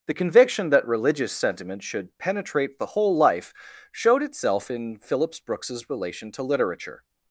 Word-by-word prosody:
The 155 Hz, -, -1 dB
conviction 185 Hz, -, +5 dB
that 140 Hz, -, +5 dB
religious 125 Hz, +5 st, 0 dB
sentiment 95 Hz, +1 st, -4 dB
should 95 Hz, -, -8 dB
penetrate 160 Hz, -8 st, -3 dB
the -, -, -4 dB
whole 210 Hz, -2 st, +1 dB
life -, -, +3 dB, 0.4 s
showed 250 Hz, -, +4 dB
itself 130 Hz, -, -2 dB
in 115 Hz, -2 st, -7 dB
Phillips 160 Hz, +9 st, -3 dB
Brooks's 120 Hz, -2 st, -7 dB
relation 105 Hz, +5 st, -7 dB
to 135 Hz, -, -7 dB
literature. 140 Hz, +1 st, -3 dB
140 Hz, 150 wpm, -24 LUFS, 115-190 Hz, 0.4 s, conviction